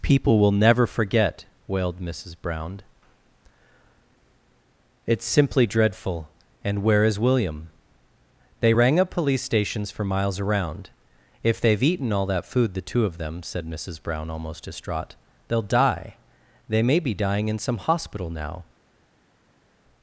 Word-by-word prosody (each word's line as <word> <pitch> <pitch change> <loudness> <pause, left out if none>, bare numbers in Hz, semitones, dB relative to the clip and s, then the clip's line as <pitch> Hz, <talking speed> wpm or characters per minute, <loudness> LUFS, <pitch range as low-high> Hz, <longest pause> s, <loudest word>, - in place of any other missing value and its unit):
"People 135 -6 +4
will 105 0 +6
never 115 +4 +6
forget," 110 -2 0 0.2
wailed 95 -2 -3
Missus 85 0 -8
Brown. 85 +2 -7 2.2
"It's 115 -1 0
simply 140 -4 +4
dreadful. 95 -7 -1 0.3
And 100 0 -2
where 105 0 +4
is 110 -2 +1
William?" 105 -11 0 0.9
They 115 0 +6
rang 120 +7 +5
up 185 0 +3
police 140 -6 0
stations 105 -4 -1
for 105 0 -5
miles 95 0 -1
around. 100 -5 -2 0.5
"If 115 0 +2
they've 110 0 +3
eaten 140 - +1
all 100 -1 0
that 95 -2 -2
food 115 -7 0
the 95 - -3
two 115 +6 0
of 85 -5 -3
them," 85 +1 -7
said 85 -1 -6
Missus 80 +1 -8
Brown 80 -1 -6
almost 80 0 -8
distraught, - - -7 0.3
"they'll 115 -1 +1
die! 100 - +1 0.5
They 110 0 +3
may 135 +9 +4
be 130 -10 -2
dying 105 +1 -1
in 110 - -2
some 120 +3 -1
hospital 105 - -2
now! 80 +3 -8
105 Hz, 140 wpm, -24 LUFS, 90-115 Hz, 2.2 s, will